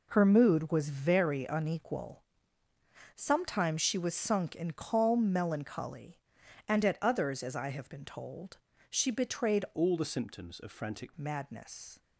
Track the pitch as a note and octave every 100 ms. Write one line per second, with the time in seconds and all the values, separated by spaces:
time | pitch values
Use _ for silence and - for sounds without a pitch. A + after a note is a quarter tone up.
0 | _ G#3+ G3+ G#3 A#3+ D#3+ D#3 E3 D3 C#3
1 | C#3+ F#3 E3 C#3+ B2+ D#3 D#3 D#3+ - C3+
2 | A2+ - _ _ _ _ _ _ _ -
3 | - - - D4+ F4+ G#3+ E3+ D#3 - F#3+
4 | E3+ - - G3+ E3+ - E3+ - - A3+
5 | A3+ A#3+ G#3+ F3+ F3 D3+ C#3+ - B2 B2+
6 | A#2 - _ _ - - - G#3+ G3+ -
7 | G#3+ B3 C#3+ C3+ B2+ B2+ C#3 B2+ - C#3
8 | C#3 - B2+ C3+ F#3 - _ _ _ -
9 | C4+ A#3 B3 - A3+ G#3 - - F3 E3+
10 | D3+ - A#2 - F2 - G#2+ - G#2+ G2+
11 | - - C#3+ D3 C#3 A3 - - - -
12 | _